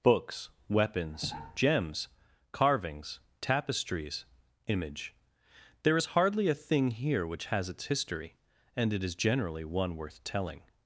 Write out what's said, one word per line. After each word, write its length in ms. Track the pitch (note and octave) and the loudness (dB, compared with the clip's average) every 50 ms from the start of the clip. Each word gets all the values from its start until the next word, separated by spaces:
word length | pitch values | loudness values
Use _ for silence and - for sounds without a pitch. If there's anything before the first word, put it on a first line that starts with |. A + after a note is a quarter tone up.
| - | 8
Books, 460 | B2+ A#2 F#2 A#2+ - - - - - _ _ _ | 6 6 6 2 -6 -10 -10 -12 -14 _ _ _
weapons, 640 | - G#2 G#2+ G#2+ A2 - F#2 E2+ D#2 D#2 - - - - - - - - | 0 2 2 2 2 0 -4 -4 -4 -6 -6 -6 -6 -6 -8 -10 -10 -2
gems, 520 | - B2+ C#3 D#3+ B2+ F2+ D#2 D#2 - - - _ _ _ _ _ _ _ _ | 0 2 2 2 2 0 -2 -6 -8 -10 -10 _ _ _ _ _ _ _ _
carvings, 680 | - - C3+ C#3+ C#3+ A#2 F#2 E2 D2 D2 D2 - - - _ _ _ _ | 0 2 4 4 4 2 -2 -6 -8 -8 -12 -12 -14 -16 _ _ _ _
tapestries, 840 | - - C3 C#3+ - - A#2+ - - - F#2+ E2 D2+ D2+ - - - _ - _ _ _ _ _ _ | 0 0 0 0 0 -2 -4 -4 -4 -4 -4 -4 -4 -6 -8 -10 -12 _ -20 _ _ _ _ _ _
image 460 | - G#2+ F#2 E2+ D2+ C#2+ - - - _ _ _ _ _ _ _ _ - - - - _ _ - | -2 0 0 0 -4 -6 -10 -12 -12 _ _ _ _ _ _ _ _ -20 -20 -20 -20 _ _ 2
there 140 | D#3 D#3+ | 4 4
is 120 | E3 D#3 | 4 0
hardly 420 | - - F3 F3+ G3 G#3 G#3+ G#3 F3 | 2 4 4 4 4 2 2 2 2
a 60 | C#3+ | 0
thing 360 | - - - D#3+ C#3+ C3+ B2+ | 0 0 0 2 4 4 2
here 340 | A2+ A2 B2+ D3+ C#3+ G#2 E2+ | 0 0 0 0 2 2 0
which 220 | E2 E2 D#2+ - | -2 -4 -6 -4
has 240 | - A#2 G2+ F2+ F#2 | -2 -2 -2 -2 -4
its 160 | F2 - - | -6 -10 -4
history, 500 | - C#3+ C#3 - - F2 D#2+ D2+ E2 _ _ _ _ _ _ _ _ _ | -4 -2 -4 -2 -4 -6 -6 -6 -12 _ _ _ _ _ _ _ _ _
and 180 | B2 A#2 G#2+ | -2 0 0
it 120 | G#2 G2 F#2 | 0 0 -2
is 100 | F2+ E2+ | -4 -2
generally 500 | - - A2 A#2+ C3+ G#2+ E2+ D#2+ D#2+ D#2+ | 0 0 2 2 2 -2 -4 -4 -6 -8
one 300 | D#2 E2 F#2 F#2+ F2+ E2+ | -4 -2 0 0 0 -2
worth 300 | D#2 D#2 D2 - - _ | -6 -8 -10 -12 -14 _
telling." 380 | - - G2+ F#2+ E2+ D2+ D2+ - _ _ _ _ | -6 -4 -4 -4 -4 -8 -12 -18 _ _ _ _